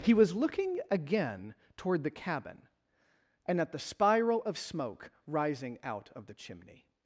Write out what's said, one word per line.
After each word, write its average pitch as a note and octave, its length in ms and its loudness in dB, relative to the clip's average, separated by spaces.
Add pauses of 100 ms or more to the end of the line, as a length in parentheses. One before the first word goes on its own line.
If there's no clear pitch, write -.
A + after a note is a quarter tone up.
He A3+ 120 6
was G#3 180 8
looking F4 460 -2 (100)
again C#3 640 -2 (240)
toward F3 260 0
the D3+ 60 0
cabin - 540 -6 (840)
and F3+ 160 2
at D#3+ 100 -2
the D3+ 80 -6
spiral A3+ 640 4
of F#3+ 140 -4
smoke - 540 -8 (160)
rising C#3+ 560 -2
out G#2+ 320 -8
of A2+ 100 -14
the G#2 80 -18
chimney. F2+ 540 -18 (180)